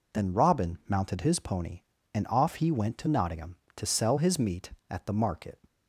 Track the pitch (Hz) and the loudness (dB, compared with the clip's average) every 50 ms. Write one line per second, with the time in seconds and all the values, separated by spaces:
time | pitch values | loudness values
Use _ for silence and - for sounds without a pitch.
0 | _ _ - 107 101 92 90 107 139 175 165 127 90 85 85 - _ - - 98 | _ _ -2 -2 -2 0 4 4 6 6 6 4 0 -2 -4 -8 _ 0 0 0
1 | 95 - 104 92 - 151 175 - _ - 101 90 85 85 87 87 _ _ _ _ | 0 0 -4 0 0 0 0 0 _ -4 -4 -2 -2 -6 -8 -12 _ _ _ _
2 | _ _ - 110 98 - 110 123 147 165 - - 160 165 160 117 101 107 120 - | _ _ -4 -4 -2 2 2 2 2 2 2 0 0 0 2 2 0 -2 -2 -2
3 | - 135 151 123 90 85 82 80 80 85 90 _ _ _ _ - - - - - | -2 0 2 2 0 0 -2 -6 -10 -12 -14 _ _ _ _ -8 -4 -2 0 0
4 | 117 110 135 139 160 185 180 156 120 101 87 92 - - - _ _ _ - - | 2 2 2 4 2 0 2 2 0 -2 -2 -4 -8 -14 -18 _ _ _ -10 -8
5 | _ - 98 107 113 101 78 - - - - _ _ _ _ _ _ | _ -4 0 0 0 0 -2 -6 -10 -18 -18 _ _ _ _ _ _